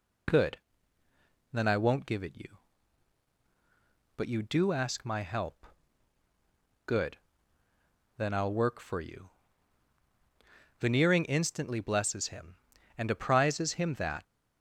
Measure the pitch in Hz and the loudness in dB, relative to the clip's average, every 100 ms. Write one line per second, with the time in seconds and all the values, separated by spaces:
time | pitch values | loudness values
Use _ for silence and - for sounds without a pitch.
0 | _ _ - 156 82 - _ _ _ _ | _ _ 2 4 4 -4 _ _ _ _
1 | _ _ _ _ _ 120 110 104 113 135 | _ _ _ _ _ 0 2 4 4 2
2 | 135 107 92 - - - _ _ _ _ | -2 -4 -4 -10 -18 -18 _ _ _ _
3 | _ _ _ _ _ _ _ _ _ _ | _ _ _ _ _ _ _ _ _ _
4 | _ - - 117 104 151 196 143 127 - | _ -8 -2 -2 0 0 2 0 -4 -6
5 | 120 107 98 113 87 _ - _ _ _ | -4 -6 -4 -4 -4 _ -20 _ _ _
6 | _ _ _ _ _ _ _ _ - 113 | _ _ _ _ _ _ _ _ 0 0
7 | 78 - _ _ _ _ _ _ _ _ | 0 -6 _ _ _ _ _ _ _ _
8 | _ - 107 101 101 104 120 - - 90 | _ -6 -2 0 0 2 0 -2 -8 -6
9 | 80 82 95 _ _ _ _ _ _ _ | -6 -14 -18 _ _ _ _ _ _ _
10 | _ _ _ _ _ - _ _ 120 123 | _ _ _ _ _ -20 _ _ 2 4
11 | 165 175 165 143 165 - 127 117 104 104 | 4 4 2 0 -2 -4 -4 -4 0 0
12 | 104 101 - - 85 - _ _ _ - | 0 -4 -8 -10 -16 -20 _ _ _ -6
13 | 113 107 - 131 143 151 160 - 170 139 | -4 -2 4 4 4 0 -4 -2 -4 -2
14 | 82 73 - _ _ _ | -4 -4 -12 _ _ _